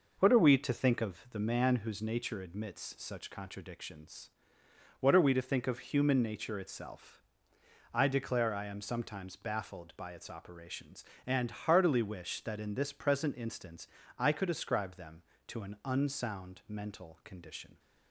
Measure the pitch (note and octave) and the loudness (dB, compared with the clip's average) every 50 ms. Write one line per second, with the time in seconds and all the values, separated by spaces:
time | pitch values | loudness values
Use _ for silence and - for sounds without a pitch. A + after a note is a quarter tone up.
0 | _ _ _ - F#3+ G#3 B3 A3+ F3+ D3 C#3 C3 - - B2 - - B2+ A#2+ - | _ _ _ 4 6 8 8 10 10 10 8 8 4 -2 -2 2 4 4 4 4
1 | A#2 G#2 F#2 - - - - G#2+ G#2 A2 A#2 A#2+ B2 C3 B2+ A#2 G2+ A2+ G#2 G#2 | 0 -4 -4 -8 -16 -8 -4 -2 0 2 2 4 4 4 4 2 0 -4 -4 -4
2 | A2 A2 A2+ A#2+ - - A2+ G2 F#2 F2 F2 G#2 A2 G2+ E2+ - - - - - | -4 -2 -2 -2 -2 -4 -6 -6 -6 -6 -6 -6 -6 -6 -8 -10 -12 -12 -12 -12
3 | - - G2+ F2+ - - - - F#2+ F2+ - G2 E2+ F#2 F2 - - - F2 D#2 | -10 -10 -10 -10 -10 -10 -10 -10 -10 -8 -10 -12 -10 -12 -12 -12 -12 -12 -12 -14
4 | D#2 D#2 - - - - _ _ _ _ _ _ _ _ _ - - - - _ | -16 -16 -16 -18 -18 -20 _ _ _ _ _ _ _ _ _ -20 -20 -20 -10 _
5 | - C3+ D3+ F#3 D#3 C#3 C3 B2+ B2 - C#3 B2+ A#2+ C3 A#2+ - - - - C#3+ | 4 6 6 8 6 6 4 2 0 0 -2 0 0 -2 -4 -4 -6 -2 0 2
6 | D3 D3 C#3 C3 A#2 A2 G#2+ G#2 - - G#2+ G2 F#2+ - - - E2+ C2 G#1 - | 4 4 4 4 2 0 -2 -6 -6 -6 -6 -6 -6 -10 -10 -10 -10 -10 -12 -14
7 | - - - _ _ _ _ _ _ _ _ _ _ _ - - - _ - A#2 | -18 -20 -20 _ _ _ _ _ _ _ _ _ _ _ -20 -20 -20 _ 2 2
8 | C3+ C#3+ C3 C3+ - - B2+ B2 A#2 A2+ G#2 G2+ G#2 G2+ G2+ G2+ - - B2 A#2 | 2 4 2 0 0 2 2 2 2 2 0 -2 -4 -6 -6 -8 -4 -4 -4 -4
9 | A#2 - A2 G2 F#2 F#2+ - - - A2 G#2+ A2 A2 - G2+ F2+ E2+ E2 - - | -4 -4 -8 -8 -8 -10 -14 -8 -6 -4 -4 -4 -6 -6 -12 -12 -12 -14 -12 -10
10 | F#2 F2 F2 E2+ - - F2 E2 - - F2 E2+ E2+ E2+ - - - D2 - - | -10 -10 -10 -10 -12 -12 -12 -12 -12 -14 -14 -14 -10 -10 -12 -12 -12 -16 -18 -18
11 | - - - - - B2+ C3 B2+ B2 A2+ - - - - E3 F#3 F3+ E3+ C3+ A#2+ | -20 -20 -20 -14 -4 -2 0 0 0 -2 -6 -2 4 6 6 8 6 6 4 4
12 | A2+ G2 G#2+ F#2 E2+ - - - - A#2 G#2+ G#2 A2 G#2 G#2 A#2+ C#3+ - - _ | 2 2 -4 -6 -6 -8 -8 -6 -4 -4 -4 -2 -4 -4 -2 -2 -2 -2 -4 _
13 | - D3 C#3+ C3+ - D3 - - A#2 A2+ - - - F2 E2 E2+ - _ - - | 2 2 2 2 2 -2 -2 -2 -6 -6 -6 -8 -12 -14 -14 -16 -18 _ -20 -20
14 | - - - - A#2+ C#3+ D3+ - F#3+ E3+ E3 - - - C3 G#2+ G2 F#2 F2+ - | -20 -20 -6 0 2 2 2 2 -2 -2 -2 -4 -2 0 0 0 0 -4 -8 -10
15 | F2 D#2 D#2+ F2 _ _ _ _ _ - - A#2 G2+ G2 G#2 - - C3+ B2+ C3+ | -12 -12 -12 -16 _ _ _ _ _ -10 -8 -6 -6 -6 -10 -8 -4 -2 0 0
16 | C#3+ C#3+ - - - A2+ G#2 F#2+ F#2 F#2 F#2 - _ - G#2+ G#2 G#2 G#2 G2 - | 0 0 -2 -4 -4 -4 -4 -6 -8 -12 -14 -16 _ -8 -6 -6 -6 -6 -8 -10
17 | F#2 D#2+ D#2+ _ _ - G2 F2+ D#2 D#2 - - - - - _ _ _ _ _ | -14 -14 -16 _ _ -14 -14 -12 -12 -12 -12 -12 -14 -14 -20 _ _ _ _ _
18 | _ _ | _ _